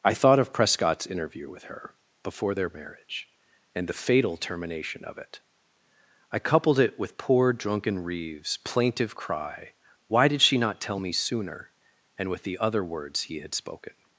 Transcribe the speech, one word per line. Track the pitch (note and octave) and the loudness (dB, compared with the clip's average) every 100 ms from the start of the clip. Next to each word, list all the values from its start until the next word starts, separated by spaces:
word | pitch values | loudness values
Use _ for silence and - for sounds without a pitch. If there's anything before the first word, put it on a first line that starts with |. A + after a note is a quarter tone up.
I | G2+ | 2
thought | G#2+ C3+ C3+ | 6 8 8
of | A#2+ | 4
Prescott's | - A2 - E2+ E2 | 2 2 4 2 0
interview | - F#2 D#2 - C#2 | -4 -6 -6 -8 -12
with | F2+ | -14
her | - - - _ _ _ | -14 -14 -16 _ _ _
before | G2 - G#2 | -10 -4 -2
their | G2 F2+ | 0 -4
marriage, | D#2+ D2 - - - - _ _ _ _ | -6 -16 -18 -12 -12 -12 _ _ _ _
and | F2+ F2 | -6 -6
the | |
fatal | - - C3 A2+ | -4 2 4 4
termination | E2 - F2 E2+ D#2+ D#2 - | -4 -8 -6 -6 -6 -8 -10
of | D2+ - | -12 -14
it. | - - _ _ _ _ _ _ _ _ _ | -16 -20 _ _ _ _ _ _ _ _ _
I | A2 | -6
coupled | - D#3 D#3 C3+ | 2 4 6 4
it | A#2+ - | 4 2
with | F#2+ - | -8 -6
poor | - B2+ B2+ | 2 4 4
drunken | A#2 G#2 G#2 A2 F#2+ | 2 -2 -2 0 -2
Reeves' | F2 F2 E2 D2+ - - | -4 -4 -6 -8 -8 -8
plaintive | - B2 A#2+ - A2+ | -2 2 2 2 -4
cry, | - - D#2 D2+ - - _ _ _ _ | -4 -6 -4 -6 -10 -16 _ _ _ _
"Why | A2+ C#3+ | 4 6
did | D3 | 6
she | - B2+ | 4 4
not | A2+ G2 | 0 -2
tell | - G2 | -6 -4
me | F#2 | -4
sooner?" | - - A#2 F#2+ D2+ - _ _ _ _ - | -4 -4 -4 -4 -10 -16 _ _ _ _ -8
and | F#2 | -4
with | F2+ | -4
the | G2 F2+ | -6 -2
other | A2 G#2+ | 0 0
words | F2+ E2 C#2+ C#2+ | -2 -8 -6 -8
he | - D#2 | -8 -10
had | D2+ | -8
spoken. | - - E2 - _ _ | -10 -10 -14 -16 _ _